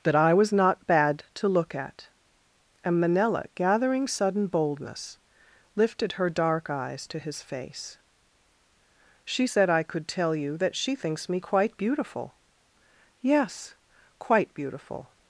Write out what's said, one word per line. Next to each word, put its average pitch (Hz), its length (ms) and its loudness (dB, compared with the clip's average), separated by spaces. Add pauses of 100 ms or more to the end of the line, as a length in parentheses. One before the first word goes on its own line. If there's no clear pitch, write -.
"That 151 120 2
I 160 180 6
was 208 180 4
not 190 360 2
bad 147 380 2 (100)
to - 120 -2
look 175 280 0
at" 135 340 -12 (760)
and 175 160 2
Manella, 180 420 2 (100)
gathering 254 540 0
sudden 196 400 0
boldness, 147 720 -4 (580)
lifted 214 380 -2
her 180 160 -2
dark 165 400 -2
eyes 135 380 -8
to 165 120 -10
his 147 220 -10
face - 560 -12 (1300)
"She 254 200 0
said 196 280 2
I 160 100 4
could 160 260 -6
tell 165 280 0
you 147 220 -4
that 180 180 -2
she - 180 -4
thinks 156 340 -6
me 180 120 -2
quite 196 400 0
beautiful! 208 560 -4 (880)
Yes! 269 520 0 (440)
quite - 360 2
beautiful!" - 580 -10 (180)